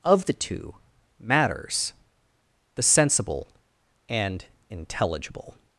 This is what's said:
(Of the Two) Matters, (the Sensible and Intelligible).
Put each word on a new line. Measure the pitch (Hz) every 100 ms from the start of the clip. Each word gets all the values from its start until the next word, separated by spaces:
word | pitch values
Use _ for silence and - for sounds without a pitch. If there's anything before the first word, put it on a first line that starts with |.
(Of | 165 190
the | -
Two) | - - - - - _ _ _ _
Matters, | 110 143 127 - - - - _ _ _ _ _ _ _ _
(the | -
Sensible | 120 - 147 - 104 71 - _ _ _ _ _ _
and | 117 98 95 - _ _
Intelligible). | 92 80 - 95 78 - - - - _